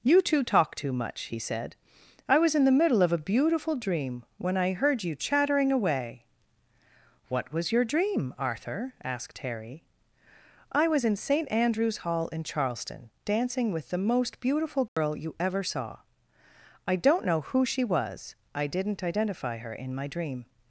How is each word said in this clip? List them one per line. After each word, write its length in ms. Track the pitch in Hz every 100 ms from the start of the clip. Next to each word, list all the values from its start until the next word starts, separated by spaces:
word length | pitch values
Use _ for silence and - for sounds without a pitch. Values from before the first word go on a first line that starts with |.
"You 180 | 240 359
two 220 | - 294
talk 300 | 254 190 156
too 180 | - 139
much," 300 | 127 110 -
he 160 | - 113
said. 360 | - 113 135 - _ - - - -
"I 120 | 285
was 160 | 330
in 100 | 294
the 60 | 269
middle 320 | 262 330 226
of 100 | 175
a 60 | 170
beautiful 560 | 151 226 311 320 -
dream, 480 | 285 208 165 135 123 - _
when 180 | 180 190
I 160 | 185
heard 300 | 185 285 254
you 120 | 175
chattering 560 | 151 - 285 285 285 269
away." 540 | 262 196 135 120 117 _ _ _ _ _ _ _ _ _ _ _
"What 260 | 127 -
was 180 | 156 170
your 140 | 233
dream, 480 | 233 302 403 370 131 -
Arthur?" 580 | 131 117 - 143 254 _
asked 340 | 131 123 - -
Harry. 440 | 127 113 113 151 _ _ _ _ _ - - _ _
"I 160 | 277 330
was 180 | 302
in 100 | 233
Saint 360 | 202 - 294 302
Andrew's 460 | 220 240 220 226 208
Hall 320 | 170 165 165
in 140 | 160
Charleston, 680 | 156 156 135 117 - - 113 _
dancing 460 | - 214 247 - 233
with 200 | 165 -
the 60 | 180
most 400 | 202 247 247 -
beautiful 460 | 247 294 311 -
girl 300 | 247 - 151
you 200 | 151 156 -
ever 240 | 185 190
saw. 340 | 185 147 113 - _ _ _ _ _ - - _ -
I 80 |
don't 300 | 185 262 349
know 160 | 190 160
who 220 | - 254
she 200 | 262 -
was, 520 | 240 160 104 98 - - _
I 100 | 143
didn't 380 | 147 180 196 202
identify 540 | 180 190 220 185 127 117
her 160 | 117
in 200 | 110 131
my 140 | 131 139
dream. 380 | 165 160 127 117 _ _